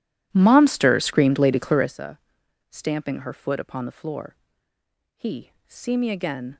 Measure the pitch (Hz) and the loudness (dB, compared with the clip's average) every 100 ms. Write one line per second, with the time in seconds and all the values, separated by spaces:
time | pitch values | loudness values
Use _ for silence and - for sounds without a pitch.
0 | _ _ _ 190 196 269 294 - 135 113 | _ _ _ 4 6 8 6 4 2 2
1 | - - 135 135 139 131 - 147 139 - | 0 2 2 4 2 0 0 0 0 -6
2 | 143 151 _ _ _ _ _ - - 151 | -16 -16 _ _ _ _ _ -10 -8 -6
3 | 147 135 131 - - 139 - 131 123 - | -8 -10 -12 -12 -8 -8 -8 -10 -10 -12
4 | 160 143 - _ _ _ _ _ _ _ | -12 -12 -14 _ _ _ _ _ _ _
5 | _ _ 233 131 - _ _ - - 247 | _ _ -10 -10 -14 _ _ -14 -6 -4
6 | 240 196 170 135 123 | -4 -4 -6 -8 -10